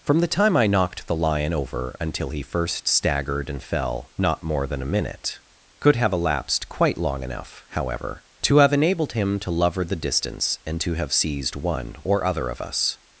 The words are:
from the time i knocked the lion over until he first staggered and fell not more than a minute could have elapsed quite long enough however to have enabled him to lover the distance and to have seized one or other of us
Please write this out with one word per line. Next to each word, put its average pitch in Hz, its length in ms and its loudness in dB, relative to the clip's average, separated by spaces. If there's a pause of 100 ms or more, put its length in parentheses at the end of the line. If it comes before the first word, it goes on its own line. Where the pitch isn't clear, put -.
from 147 160 4
the 170 80 2
time 196 300 2
i 120 80 6
knocked 98 400 2
the 87 100 2
lion 78 380 2
over 64 460 -2
until 80 300 -4
he 73 120 -4
first - 460 -2
staggered 71 640 0
and 71 120 -4
fell 62 560 -2
not 87 260 2
more 76 220 0
than 67 160 -4
a 67 40 -4
minute 73 540 -4 (400)
could 147 160 6
have 117 180 0
elapsed 82 560 -2
quite - 280 0
long 69 260 -2
enough - 460 -10
however 62 540 -4 (200)
to 143 140 6
have 139 160 8
enabled 160 400 0
him 101 260 0
to 92 120 -4
lover 87 320 2
the 87 120 -2
distance 64 720 -2
and 80 160 -2
to 87 120 0
have 80 180 -2
seized 71 440 -2
one 69 480 -2
or 98 200 2
other 78 260 0
of 60 120 -6
us - 380 -4 (200)